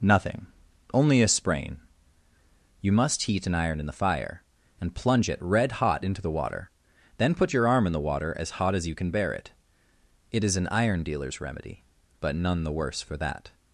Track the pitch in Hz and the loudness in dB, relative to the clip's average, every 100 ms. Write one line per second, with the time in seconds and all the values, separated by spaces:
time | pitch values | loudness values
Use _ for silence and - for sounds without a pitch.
0 | 101 101 90 110 - - - _ - 123 | 6 4 2 -10 -14 -20 -20 _ -2 2
1 | 151 131 110 - 95 73 71 71 _ _ | 4 6 4 2 0 -2 -4 -12 _ _
2 | _ _ _ _ _ _ _ _ 98 104 | _ _ _ _ _ _ _ _ 2 4
3 | 123 - - 98 95 85 82 76 73 - | 2 0 -2 -2 0 0 0 -2 -6 -2
4 | 95 78 50 - _ _ _ _ 90 - | 0 0 -4 -10 _ _ _ _ -6 -2
5 | 123 127 104 - 87 107 131 117 117 78 | 2 2 2 -2 0 2 2 0 0 0
6 | 92 95 82 78 64 50 - _ _ _ | -2 -4 -2 -2 -4 -6 -12 _ _ _
7 | _ - 123 175 185 127 117 127 95 80 | _ -2 0 2 2 4 4 4 2 0
8 | 73 71 80 - 82 - 92 95 82 78 | -2 -2 -4 -4 -8 -2 0 0 -2 -4
9 | 90 104 90 50 - _ _ _ _ _ | -2 -2 -2 -4 -12 _ _ _ _ _
10 | _ _ _ 113 101 92 90 107 117 90 | _ _ _ -2 0 0 0 0 0 0
11 | 78 73 67 - 69 69 - - _ _ | -2 -6 -6 -8 -10 -10 -14 -18 _ _
12 | _ _ 78 78 90 87 78 76 73 - | _ _ -4 -2 0 0 -2 -2 -4 -6
13 | - 76 73 - - _ _ | -10 -6 -6 -6 -16 _ _